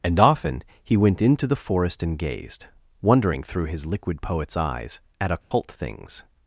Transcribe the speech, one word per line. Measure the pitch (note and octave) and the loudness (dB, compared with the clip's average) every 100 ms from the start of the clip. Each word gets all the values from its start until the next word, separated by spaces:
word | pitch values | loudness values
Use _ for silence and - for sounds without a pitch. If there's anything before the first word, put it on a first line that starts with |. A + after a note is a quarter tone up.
And | F2 E2+ | 2 6
often | A#2 D#3 D2+ B1+ - _ | 6 6 -4 -6 -12 _
he | - G#2+ | 0 4
went | G#2 F2+ | 4 4
into | A#2 C#3+ C3+ | 2 2 0
the | |
forest | C#3 - F#2 F2+ - | -4 0 0 0 -2
and | E2 D#2 | -6 -4
gazed | D2+ A1+ - - - _ _ _ | -6 -8 -12 -18 -20 _ _ _
wondering | G2+ B2+ G2+ C#2 | 4 4 4 -2
through | - F2+ D#2+ | -6 -6 -4
his | D#2+ | -6
liquid | D2+ G2+ - D#2+ | -6 -6 -4 -6
poet's | - E2+ D2+ E2+ | -4 -4 -4 -4
eyes | D#2 B1 A1+ - _ _ | -4 -4 -10 -14 _ _
at | F#2+ | -4
occult | E2+ _ A#2+ - | -4 _ -4 -4
things. | - A#1+ G#1+ G1+ - _ _ | -10 -10 -10 -14 -16 _ _